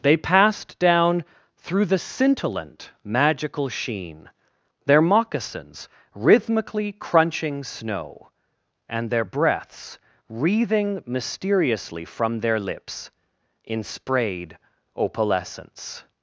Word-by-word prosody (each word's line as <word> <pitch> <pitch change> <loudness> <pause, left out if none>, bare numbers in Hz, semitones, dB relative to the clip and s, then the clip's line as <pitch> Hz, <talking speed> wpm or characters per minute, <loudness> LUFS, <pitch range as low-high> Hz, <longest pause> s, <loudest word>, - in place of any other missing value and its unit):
They 145 +3 +6
passed 195 +6 +3
down 175 -1 +4 0.3
through 195 +4 0
the 190 -1 +1
scintillant, 270 +8 -2
magical 145 +4 0
sheen, 90 - -7 0.6
their 145 +2 +7
moccasins 210 +7 0 0.3
rhythmically 215 -2 +3
crunching 160 -7 +1
snow 110 -5 -8 0.6
and 115 0 -4
their 115 -2 +1
breaths 100 -5 -2 0.3
wreathing 205 - 0
mysteriously 125 - -2
from 115 +3 -3
their 110 -1 +1
lips 100 -2 -8 0.5
in 110 -1 -5
sprayed 100 -8 -3 0.4
opalescence. 105 -5 -4
145 Hz, 90 wpm, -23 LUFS, -, 0.6 s, their